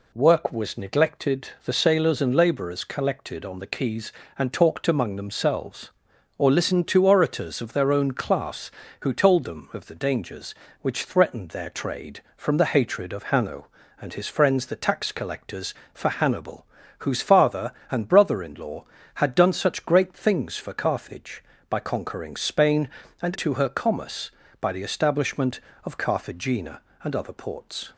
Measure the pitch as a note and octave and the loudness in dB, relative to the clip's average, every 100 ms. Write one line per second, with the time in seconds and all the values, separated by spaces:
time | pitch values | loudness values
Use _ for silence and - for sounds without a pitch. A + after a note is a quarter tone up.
0 | _ A2+ D3 E3+ - A#2 G#2+ - G2 C#3+ | _ 4 6 6 2 -4 -4 -6 -2 2
1 | - _ D3 C3+ - - - - E3+ D#3+ | 2 _ -2 -2 -6 -10 -6 0 2 2
2 | D#3+ C#3+ C3 C#3 F3 B2 F2+ F2 - - | 2 2 2 4 2 0 -6 -8 -8 -4
3 | C3+ C3 - E2+ G2 F#2 G2+ - B2+ A2 | -4 -4 -10 -8 -8 -10 -10 -4 -4 -4
4 | G#2 - - - C3 - E3 - - D3+ | -10 -16 -20 -4 -4 4 2 4 0 0
5 | A2+ G2 G2+ - D3+ G2+ D#2+ - - _ | 0 -2 -6 -2 -2 -2 -8 -14 -20 _
6 | _ _ _ - C3+ D3+ - F3+ E3+ F#3 | _ _ _ 0 4 4 4 0 4 4
7 | F#3+ G3 E3 - E2+ - A#2 C#3+ C#3 C#3+ | 6 6 4 0 -8 -8 -4 0 2 2
8 | C#3+ B2+ - F3 F2 - - - - - | 0 -2 -2 -2 -2 -10 -16 -18 -20 -6
9 | C3+ B2 - A#2+ F2 D#2+ - G2+ - F2 | -4 4 6 4 0 -10 -10 -12 -12 -4
10 | C#3 B2+ F2 - - - - _ C#3 B2+ | -2 -2 -4 -12 -14 -18 -20 _ -6 -6
11 | - F3+ F3+ A#2 F2 F#2+ E2 - G2+ C#2+ | 0 2 2 0 -8 -8 -8 -6 -6 -8
12 | D2+ - _ _ - D3 D#3 D3 A#2+ - | -10 -16 _ _ -2 0 2 2 0 -4
13 | F2+ G2+ - C3+ F#2+ C#2+ - _ _ _ | -6 -8 0 0 0 -6 -14 _ _ _
14 | G#2 - - - C#3+ C3+ - A2 - - | -10 -8 -6 4 4 4 -2 -2 -2 -2
15 | - - G2 E2 - F#2+ F#2+ - - - | -6 -6 -8 -8 -10 -10 -10 -12 -20 -4
16 | D3 - D3 G2 D#2 - _ - - _ | -4 0 0 0 -6 -16 _ -20 -20 _
17 | C#3 B2+ - G3 C3 F#2 A2+ - - B2+ | -4 -4 6 6 8 2 -8 -10 -4 -4
18 | G#2+ F#3 F3+ G#2+ E2 D#2 D2+ D2+ - - | 6 6 6 0 -4 -10 -10 -10 -14 -20
19 | - - C#3+ B2+ F3+ F3 F3+ - - F3 | -18 -2 2 6 4 4 -2 -2 2 4
20 | F#3+ - G#3+ F3+ A#2 - - - E3 C3+ | 2 -2 0 0 -4 -8 -10 -4 -2 -2
21 | - - - - _ _ _ G#2+ - A2+ | -8 -16 -14 -18 _ _ _ -4 -2 -6
22 | - F#2+ D#2 - - - D3+ D3+ C#3+ - | -4 -8 -8 -8 -4 2 4 4 0 -8
23 | - _ F3 F3+ D3+ C3 C3+ - A#3 E3 | -20 _ -6 -2 -2 0 -2 0 -2 -2
24 | C#2+ - - _ _ _ G2+ F#2+ G2 - | -6 -12 -14 _ _ _ -4 -4 -8 0
25 | D3+ C#3+ C3+ - C3 - - - - - | 0 0 -4 -2 -4 -4 -18 -12 -12 -6
26 | - G2+ - F2 C3 A#2+ D2+ - _ _ | -2 -2 -4 -8 -4 -4 -6 -14 _ _
27 | D#3 C3 - - - C#2 _ - - | -6 -6 -8 -12 -10 -10 _ -14 -14